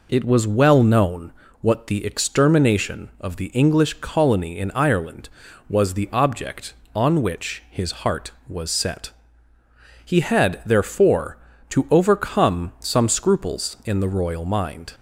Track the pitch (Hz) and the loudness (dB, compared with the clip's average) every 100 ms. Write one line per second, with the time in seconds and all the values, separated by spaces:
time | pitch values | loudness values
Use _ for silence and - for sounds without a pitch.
0 | _ 123 113 123 110 107 147 143 110 113 | _ -2 2 0 2 2 4 6 6 4
1 | 92 87 82 - - _ 110 117 - 101 | 2 -2 -14 -20 -20 _ 0 0 -2 -4
2 | 101 - - - 143 160 131 101 - 85 | -4 -6 -2 2 4 6 4 2 -2 -10
3 | - - 98 90 92 120 151 156 151 - | -14 -12 -10 -8 -4 2 4 4 0 -2
4 | - - 151 101 85 87 98 123 147 98 | -6 0 2 2 -2 -6 -6 -2 0 0
5 | 82 - - - - - - 104 98 95 | -2 -14 -20 -20 -20 -20 -4 -2 0 -2
6 | 104 117 139 120 65 - - - _ - | -4 0 -2 -2 -12 -12 -18 -20 _ -2
7 | 127 165 107 82 - - - - 87 - | 0 0 -2 -6 -12 -14 -12 -8 -8 -4
8 | 117 85 - - - 90 82 - 95 - | -4 -4 -8 -20 -12 -10 -6 -6 -6 -8
9 | - _ _ _ _ _ _ _ - - | -16 _ _ _ _ _ _ _ -20 -20
10 | - 180 - 233 107 87 - 110 - - | -2 0 2 0 0 -2 0 0 0 2
11 | 196 90 76 - - _ _ - - 160 | 4 4 -2 -16 -20 _ _ -4 2 2
12 | 190 196 - 208 147 87 92 - - 123 | 4 0 0 2 2 2 -6 -10 -2 0
13 | 113 - - 196 92 71 - - - 98 | 0 0 0 0 -2 -8 -10 -10 -4 -2
14 | 95 95 87 82 85 104 85 65 82 - | -2 -2 -2 -4 -4 -2 -4 -8 -18 -20